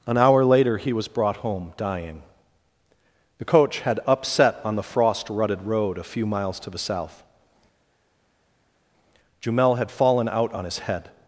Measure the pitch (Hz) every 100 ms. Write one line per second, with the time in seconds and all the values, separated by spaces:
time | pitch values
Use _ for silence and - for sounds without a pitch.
0 | - 120 127 135 131 127 127 107 135 113
1 | 107 - 104 101 113 95 87 - 101 92
2 | 82 80 - _ _ _ _ _ _ _
3 | _ _ _ _ - 165 143 - 131 110
4 | - 135 - - 127 - 110 107 - 127
5 | 113 - - 104 107 95 98 110 104 90
6 | 85 120 107 101 98 90 - 92 - 95
7 | 80 - _ _ _ _ _ _ _ _
8 | _ _ _ _ _ _ _ _ _ _
9 | _ _ _ _ 117 117 127 120 110 -
10 | 131 123 113 110 117 98 90 - - 90
11 | - _